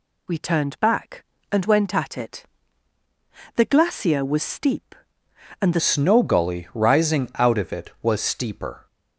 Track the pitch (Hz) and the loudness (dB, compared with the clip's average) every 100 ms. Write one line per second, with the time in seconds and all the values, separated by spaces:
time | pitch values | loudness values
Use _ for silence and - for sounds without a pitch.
0 | _ _ - 170 - 160 143 - - - | _ _ -8 -8 -2 -2 -2 0 0 0
1 | - - _ _ _ 202 190 214 202 196 | -6 -20 _ _ _ -2 2 2 2 -2
2 | 143 - 113 - _ _ _ _ _ _ | -4 -10 -10 -14 _ _ _ _ _ _
3 | _ _ _ - - - 233 277 339 - | _ _ _ -20 -6 -2 2 4 2 0
4 | 170 143 139 151 - - 285 220 _ - | -2 0 0 -2 -4 -2 -2 -2 _ -20
5 | _ _ _ _ - - 185 165 - - | _ _ _ _ -20 -2 0 0 0 0
6 | 147 233 160 92 87 87 87 113 107 143 | 4 4 4 2 2 -4 -8 0 2 2
7 | 160 151 127 - 123 110 92 90 - _ | 2 -2 -4 0 2 2 -2 -6 -10 _
8 | 113 107 - - 120 98 71 - _ _ | -2 0 -4 -6 -6 -6 -10 -10 _ _
9 | _ | _